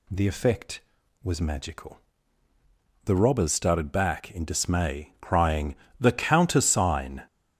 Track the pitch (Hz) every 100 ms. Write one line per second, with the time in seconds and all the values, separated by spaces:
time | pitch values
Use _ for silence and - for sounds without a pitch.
0 | _ 98 101 - 127 107 - - _ _
1 | _ _ - 82 80 73 - - - -
2 | _ _ _ _ _ _ _ _ _ _
3 | - 92 113 127 80 - 95 85 76 95
4 | 95 78 - 90 78 82 - 87 82 69
5 | 76 _ - 90 82 78 73 - _ _
6 | 120 - - 160 175 147 - - 90 71
7 | 67 69 - _ _